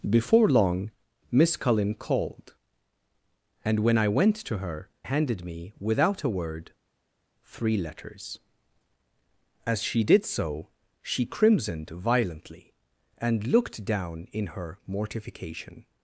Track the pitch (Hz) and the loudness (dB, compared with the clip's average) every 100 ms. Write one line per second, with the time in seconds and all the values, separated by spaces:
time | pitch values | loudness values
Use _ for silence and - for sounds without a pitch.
0 | 107 113 - 226 214 127 95 90 107 _ | 4 2 6 6 6 6 4 0 -4 _
1 | _ _ _ 120 165 - 123 110 101 107 | _ _ _ 4 4 2 0 2 0 -4
2 | - 127 85 - - _ _ _ _ _ | -2 -2 -2 -8 -20 _ _ _ _ _
3 | _ _ _ _ _ _ 110 110 110 113 | _ _ _ _ _ _ 0 2 2 2
4 | 107 110 208 208 - 98 92 78 - _ | 2 4 2 0 -4 -6 -4 -6 -10 _
5 | - 139 143 98 87 82 85 - 104 113 | -4 -2 0 -2 -6 -8 -10 -6 -2 2
6 | 175 190 135 95 82 80 78 _ _ _ | 0 0 -4 -2 -4 -8 -12 _ _ _
7 | _ _ _ _ _ - 110 107 80 - | _ _ _ _ _ -2 0 0 -2 -8
8 | - - - - _ _ _ _ _ _ | -16 -14 -16 -16 _ _ _ _ _ _
9 | _ _ _ _ _ _ - 110 - 117 | _ _ _ _ _ _ -4 -2 0 0
10 | 110 202 - - 82 76 90 _ _ _ | 4 4 4 -4 -4 -4 -10 _ _ _
11 | - - 123 - 220 196 104 80 80 87 | -8 -4 -4 4 4 4 2 -6 -6 -4
12 | 101 123 104 80 - 90 - _ _ _ | 0 2 0 -4 -14 -18 -20 _ _ _
13 | _ _ 120 113 107 226 247 - 101 101 | _ _ 0 0 4 2 2 -8 -2 -2
14 | 87 82 87 107 98 - 85 - - 98 | -2 -8 -6 -4 -4 -6 -8 -10 -6 -4
15 | 107 113 - - 85 80 - - - _ | -4 -6 -10 -10 -10 -10 -12 -18 -20 _